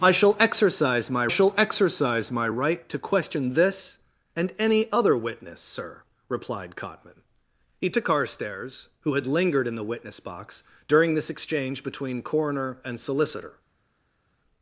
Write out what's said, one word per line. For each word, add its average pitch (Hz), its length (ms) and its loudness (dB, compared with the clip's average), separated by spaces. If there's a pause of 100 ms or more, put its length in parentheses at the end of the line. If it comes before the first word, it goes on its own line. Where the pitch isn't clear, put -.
"I 185 80 8
shall 202 280 6
exercise 151 720 2
my 123 160 0
shall 196 300 4
exercise 147 760 0
my 117 160 -2
right 143 400 -2
to 131 100 -6
question 147 540 -2
this 185 460 0 (360)
and 185 240 -2
any 220 320 2
other 202 260 4
witness, 107 440 -8
sir," - 420 -10 (240)
replied 101 480 -6
Cotman. 85 480 -14 (560)
He 185 160 -2
to 233 60 4
Carstairs, 123 880 -4 (120)
who 143 140 0
had 135 100 -2
lingered 143 420 2
in 117 80 -4
the 113 80 -6
witness 110 360 -8
box 92 440 -12 (240)
during 160 280 6
this 156 160 0
exchange 139 520 -4
between 131 380 -6
coroner 139 640 -2
and 120 140 -6
solicitor. 135 560 -2 (1080)